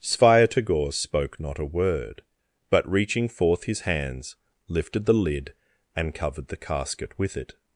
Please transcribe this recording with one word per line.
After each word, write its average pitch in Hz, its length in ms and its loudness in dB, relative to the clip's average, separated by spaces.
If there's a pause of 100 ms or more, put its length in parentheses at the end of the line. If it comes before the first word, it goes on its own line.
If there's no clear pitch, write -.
Svyatogor 113 920 4
spoke - 460 -4
not 73 200 -8
a 78 60 -4
word, 78 580 -2 (460)
but 87 200 2
reaching 104 400 0
forth 87 360 2
his 110 160 -4
hands 69 540 -4 (320)
lifted 87 380 -4
the 117 80 4
lid 76 400 0 (420)
and 80 200 -4
covered 71 320 -6
the - 100 -10
casket - 640 -8
with 95 180 -4
it. - 160 -10 (220)